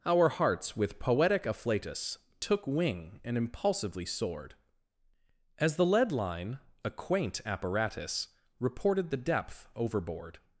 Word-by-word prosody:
"Our 175 Hz, -1 st, +7 dB
hearts -, -, +1 dB
with 105 Hz, -2 st, -1 dB
poetic 165 Hz, +10 st, +4 dB
afflatus 110 Hz, -2 st, -2 dB, 0.2 s
Took 205 Hz, -1 st, +1 dB
wing 135 Hz, -, -1 dB
and 120 Hz, 0 st, -2 dB
impulsively 115 Hz, -, -1 dB
soared 90 Hz, -, -4 dB, 1.0 s
As 155 Hz, 0 st, +3 dB
the 180 Hz, -, +5 dB
lead 215 Hz, +8 st, +5 dB
line 95 Hz, +5 st, -3 dB, 0.3 s
(a -, -, -1 dB
quaint -, -, -1 dB
apparatus) 105 Hz, +3 st, -1 dB, 0.3 s
Reported 190 Hz, +8 st, +1 dB
the 135 Hz, -, +1 dB
depth 125 Hz, -, -2 dB
overboard. 110 Hz, -6 st, -4 dB
120 Hz, 120 wpm, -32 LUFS, 105-175 Hz, 1.0 s, Our